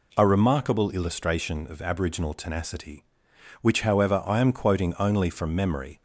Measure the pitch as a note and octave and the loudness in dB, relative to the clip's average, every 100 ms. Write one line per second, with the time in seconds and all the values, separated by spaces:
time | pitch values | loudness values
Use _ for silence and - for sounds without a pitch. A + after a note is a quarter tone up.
0 | _ - G2+ G2 A2+ C#3+ - A2 G#2 F#2+ | _ 2 4 6 4 2 0 0 0 -2
1 | E2 - F2 E2 - D#2 D#2 D2+ E2+ F2 | -4 -4 -2 -2 -4 -6 -8 -8 -6 -2
2 | F2+ E2 D#2+ D#2 F2+ E2 E2 - - D2 | -2 -2 -6 -6 -8 -6 -6 -10 -12 -16
3 | _ _ _ _ - - A2+ A2 A2+ G2+ | _ _ _ _ -20 0 0 2 2 4
4 | G2 G2 - A2 B2+ B2 A2 F#2+ F2+ - | 4 2 0 2 2 2 2 2 0 0
5 | G2+ G#2 F2+ - E2 E2+ G2 C#2+ C2+ - | 0 2 0 -2 -4 -2 -2 -2 -6 -14